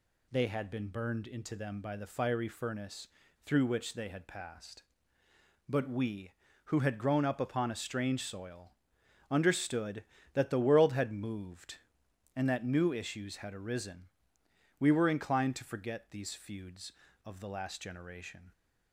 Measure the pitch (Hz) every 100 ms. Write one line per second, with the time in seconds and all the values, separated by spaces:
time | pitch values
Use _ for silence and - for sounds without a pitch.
0 | _ _ _ 127 120 110 104 110 101 117
1 | 117 113 107 117 107 104 107 101 104 104
2 | 101 - 120 117 113 - 120 107 101 -
3 | - _ _ _ - 147 123 117 - 120
4 | 104 92 90 101 87 85 - - _ _
5 | _ _ _ _ _ _ - 139 131 123
6 | 123 101 92 _ _ _ - 156 135 110
7 | 135 147 143 135 127 127 120 110 - 127
8 | 127 131 - 98 92 87 90 _ _ _
9 | _ _ _ 143 170 - - 120 104 104
10 | - - - - 131 131 120 151 160 127
11 | 117 107 110 110 95 85 - - _ _
12 | _ _ _ - 131 123 123 143 175 120
13 | 107 110 101 - 104 98 101 123 101 87
14 | 92 _ _ _ _ _ _ _ 143 151
15 | 165 151 - 131 131 127 - 110 107 113
16 | _ 104 98 - - 101 92 90 - _
17 | - _ 110 95 104 98 95 - 98 87
18 | 87 90 87 90 90 _ _ _ _